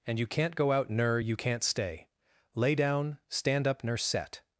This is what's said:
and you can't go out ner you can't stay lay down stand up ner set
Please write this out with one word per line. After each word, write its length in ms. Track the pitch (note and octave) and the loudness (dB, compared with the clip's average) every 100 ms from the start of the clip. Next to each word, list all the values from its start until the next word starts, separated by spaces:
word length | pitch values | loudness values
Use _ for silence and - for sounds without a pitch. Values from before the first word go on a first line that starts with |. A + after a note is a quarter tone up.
and 140 | - A#2 | -4 -2
you 80 | A#2+ | -2
can't 280 | - E3 | 0 -2
go 160 | E3 C#3+ | 2 2
out 180 | C3+ B2+ | 2 2
ner 300 | A2 A#2 A#2 | 2 2 2
you 180 | A2+ | 0
can't 300 | A2+ B2+ A#2+ | -2 -2 0
stay 440 | - - F#2+ D#2+ - _ _ _ _ | -2 -2 -4 -6 -16 _ _ _ _
lay 200 | A2+ B2+ | 0 2
down 460 | D3+ C#3+ C#3+ D3 D3 _ | 2 2 0 -2 -8 _
stand 400 | - - C#3 C#3 | -4 0 2 0
up 160 | C3+ | 0
ner 140 | A#2 A#2 | -2 -2
set 440 | - G2 D2+ - _ | -2 -4 -4 -14 _